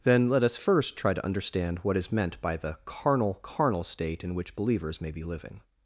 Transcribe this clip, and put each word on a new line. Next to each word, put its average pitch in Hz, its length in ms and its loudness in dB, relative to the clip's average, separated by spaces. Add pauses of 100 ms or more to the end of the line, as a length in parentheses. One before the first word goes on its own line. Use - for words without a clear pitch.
Then, 123 260 6
let 123 140 4
us 120 140 2
first - 400 2
try 98 160 2
to - 100 -2
understand 90 560 -2
what 95 160 0
is 92 160 0
meant 101 300 -2
by 82 160 -2
the 78 280 -6
carnal 120 500 0
carnal 110 480 0
state 82 400 -6
in 90 100 -4
which 87 220 -6
believers 101 440 -2
may 80 120 -6
be 80 120 -10
living. 85 380 -10 (240)